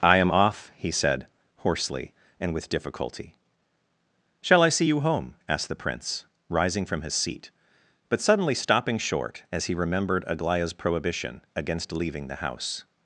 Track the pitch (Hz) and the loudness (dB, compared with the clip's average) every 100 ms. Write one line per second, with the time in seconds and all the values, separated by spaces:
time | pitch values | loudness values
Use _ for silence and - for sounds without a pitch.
0 | 87 92 90 87 104 - - - 82 - | 8 6 6 6 4 2 -18 -8 -6 0
1 | 73 67 - _ _ _ 95 80 - 67 | 0 0 -6 _ _ _ -2 -2 -4 -6
2 | - _ _ _ 90 80 - 78 71 - | -10 _ _ _ -4 -4 -4 -4 -4 -6
3 | 62 - - _ _ _ _ _ _ _ | -8 -8 -16 _ _ _ _ _ _ _
4 | _ _ _ _ - 180 165 - 160 147 | _ _ _ _ 4 6 6 4 2 2
5 | 151 143 64 - - 76 - 76 - 62 | 2 -2 -4 -14 -4 -4 -2 -6 -4 -6
6 | - - - _ _ 82 90 98 90 82 | -8 -10 -12 _ _ 0 2 0 -4 -4
7 | 76 - - - - _ _ _ _ _ | -4 -4 -4 -8 -16 _ _ _ _ _
8 | _ 117 - 208 170 120 - 113 127 113 | _ 0 2 4 2 -2 2 2 2 -2
9 | - 78 57 - _ 85 - 87 85 92 | -2 -4 -4 -10 _ -6 -4 -2 0 0
10 | 98 92 - 85 82 87 85 85 87 85 | 0 -2 -2 -4 0 0 -2 -2 -2 0
11 | 85 - 60 62 _ - 80 82 - 82 | -2 -6 -8 -12 _ -8 -4 -4 -4 -4
12 | 85 73 67 69 73 58 - - - _ | -4 -6 -10 -8 -8 -8 -10 -10 -16 _